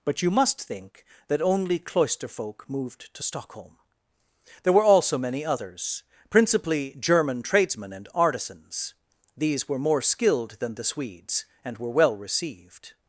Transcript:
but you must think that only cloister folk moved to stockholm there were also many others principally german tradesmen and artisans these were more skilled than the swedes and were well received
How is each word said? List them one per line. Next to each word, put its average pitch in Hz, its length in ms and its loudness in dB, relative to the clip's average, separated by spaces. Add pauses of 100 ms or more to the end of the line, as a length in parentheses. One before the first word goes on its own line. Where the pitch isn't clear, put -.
but - 180 -2
you 175 100 2
must 247 300 0
think 98 440 -14 (220)
that 151 140 0
only 185 380 2
cloister 151 480 -2
folk 107 400 -10
moved 135 460 -8
to - 100 -12
stockholm 90 560 -12 (840)
there 185 80 4
were 202 120 8
also 190 340 6
many 127 260 -4
others 107 600 -6 (260)
principally 160 680 2
german 139 440 2
tradesmen 104 500 0
and 98 220 -14
artisans 123 800 -2 (420)
these 143 320 -2
were 135 120 -4
more 151 200 2
skilled 135 600 0
than 117 160 -6
the 113 80 -8
swedes 101 600 -8 (200)
and 117 140 -10
were 120 120 -6
well 131 260 4
received 101 800 -10 (160)